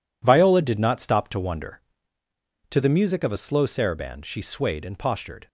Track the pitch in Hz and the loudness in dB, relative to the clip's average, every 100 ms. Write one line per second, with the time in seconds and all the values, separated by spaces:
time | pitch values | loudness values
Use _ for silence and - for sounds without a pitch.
0 | _ _ 120 139 190 185 139 104 110 127 | _ _ 4 6 6 4 2 0 0 -2
1 | - 107 - 101 92 80 - - _ _ | 0 0 0 -6 -4 -6 -10 -16 _ _
2 | _ _ _ _ _ _ _ 139 139 156 | _ _ _ _ _ _ _ 0 2 2
3 | 202 180 135 101 - 147 139 - 104 80 | 2 -2 -2 -4 -2 0 0 0 -2 -2
4 | 67 65 78 107 - - 127 76 90 101 | -8 -12 -12 -8 -8 -4 -4 -4 -8 -6
5 | 131 110 - - - | -4 -4 -10 -18 -20